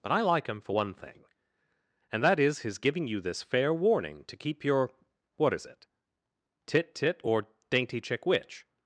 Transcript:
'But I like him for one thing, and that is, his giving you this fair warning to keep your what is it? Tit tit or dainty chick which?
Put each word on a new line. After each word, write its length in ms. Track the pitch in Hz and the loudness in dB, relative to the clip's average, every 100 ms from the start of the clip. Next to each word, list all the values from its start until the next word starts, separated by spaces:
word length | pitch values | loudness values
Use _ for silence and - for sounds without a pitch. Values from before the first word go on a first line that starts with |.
'But 100 | 101 | 0
I 100 | 185 | 0
like 260 | 208 170 - | 2 2 0
him 140 | 104 | -10
for 140 | - | -2
one 220 | 101 104 | 0 0
thing, 300 | 90 - - _ _ _ _ _ _ _ _ _ | -4 -16 -20 _ _ _ _ _ _ _ _ _
and 100 | 110 | 2
that 160 | 151 180 | 4 4
is, 220 | 143 151 | 2 0
his 180 | 113 98 | -8 -2
giving 300 | 135 165 135 | -2 0 -4
you 120 | 104 | -4
this 220 | 90 82 | -4 -6
fair 320 | - 127 139 | -2 0 0
warning 500 | 165 196 202 80 76 | 2 2 2 -2 -10
to 120 | - - | -16 -8
keep 280 | 151 151 | -8 -2
your 280 | 139 135 127 _ _ _ _ - | 0 2 0 _ _ _ _ 0
what 160 | 147 | 0
is 140 | 82 - | 0 -8
it? 200 | - - _ _ _ _ _ _ _ - | -20 -20 _ _ _ _ _ _ _ 0
Tit 280 | 151 170 | 0 0
tit 260 | - 143 180 | -2 -2 0
or 240 | 113 110 104 _ _ | 0 0 0 _ _
dainty 300 | 127 123 120 | 0 0 -6
chick 260 | - 123 | -6 -4
which? 420 | 175 170 - - _ _ | 0 0 -2 -20 _ _